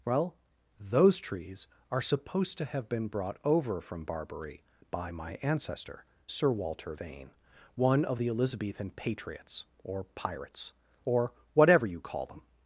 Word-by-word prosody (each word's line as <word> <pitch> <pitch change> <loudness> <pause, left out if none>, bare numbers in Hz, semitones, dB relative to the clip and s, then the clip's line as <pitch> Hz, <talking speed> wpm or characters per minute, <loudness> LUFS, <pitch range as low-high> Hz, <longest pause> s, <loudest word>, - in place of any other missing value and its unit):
Well, 145 +9 0 0.4
those 180 - +7
trees 95 - -6 0.2
are 130 +1 +1
supposed 180 +8 +2
to 155 - -3
have 130 -4 -6
been 115 -2 -2
brought 100 -2 -5
over 150 -5 +2
from 85 -2 -10
Barbary 80 -1 -9 0.3
by 85 0 -6
my 85 -1 -9
ancestor 150 +1 -2 0.2
Sir - - +5
Walter - - -4
Vane, 65 -1 -12 0.4
one 130 +4 +4
of 130 -2 -3
the 120 0 0
Elizabethan 110 -5 0
patriots - - -7 0.2
or 95 0 -6
pirates, 95 - -7 0.3
or 120 0 +1 0.2
whatever 155 -4 +9
you 85 -4 -8
call - - -6
them. - - -18
120 Hz, 140 wpm, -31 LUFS, 95-145 Hz, 0.4 s, whatever